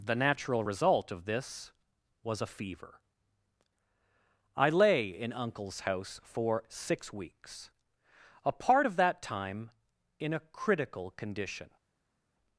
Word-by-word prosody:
The 115 +2 0
natural 130 -3 +2
result 105 -3 +3
of 85 - -9
this 115 +5 -5 0.5
was 110 -2 -4
a - - -2
fever. 95 -5 -11 1.5
I - - +6
lay 180 - +6
in 115 +7 -6
uncle's 110 -6 -7
house 95 0 -4
for 115 -1 -1
six - - -4
weeks, - - -13 0.7
a - - +2
part 265 +3 +6
of 225 -9 0
that 180 -1 +4
time 105 +1 -6 0.5
in 155 +1 -2
a 155 - -2
critical 155 - -2
condition. 105 -3 -7
115 Hz, 120 wpm, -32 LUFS, 100-155 Hz, 1.5 s, I